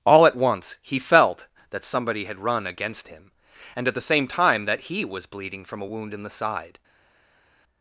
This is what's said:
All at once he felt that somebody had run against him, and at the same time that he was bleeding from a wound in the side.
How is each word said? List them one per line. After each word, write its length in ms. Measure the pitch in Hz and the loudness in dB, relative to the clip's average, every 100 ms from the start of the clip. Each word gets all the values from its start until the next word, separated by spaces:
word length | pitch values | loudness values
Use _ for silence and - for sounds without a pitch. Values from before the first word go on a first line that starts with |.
All 220 | - 156 | 8 8
at 100 | 165 | 8
once 420 | 127 127 98 - - | 6 0 0 -6 -18
he 160 | - 135 | -6 -6
felt 500 | - 165 113 87 - _ _ | 4 6 6 0 -16 _ _
that 160 | 101 | -10
somebody 400 | - 131 117 107 | -4 -4 -4 -6
had 140 | 98 98 | -8 -6
run 260 | 107 117 | -2 -2
against 440 | 95 90 104 110 - | -4 -8 -8 -8 -14
him, 220 | 80 95 _ _ - - | -20 -20 _ _ -20 -14
and 120 | - 123 | -2 -2
at 80 | |
the 140 | 123 - | -2 0
same 180 | 147 131 | 0 0
time 380 | - 175 113 | 2 2 2
that 160 | 104 110 | -2 -4
he 220 | - 185 | -4 -8
was 220 | 135 95 | -6 -8
bleeding 400 | - 101 95 95 | -10 -12 -12 -14
from 160 | 92 107 | -12 -10
a 80 | 98 | -8
wound 260 | 110 107 | -10 -10
in 100 | 104 | -12
the 60 | 104 | -10
side. 480 | - 110 98 85 - _ _ _ _ _ _ _ _ _ _ | -8 -6 -6 -12 -20 _ _ _ _ _ _ _ _ _ _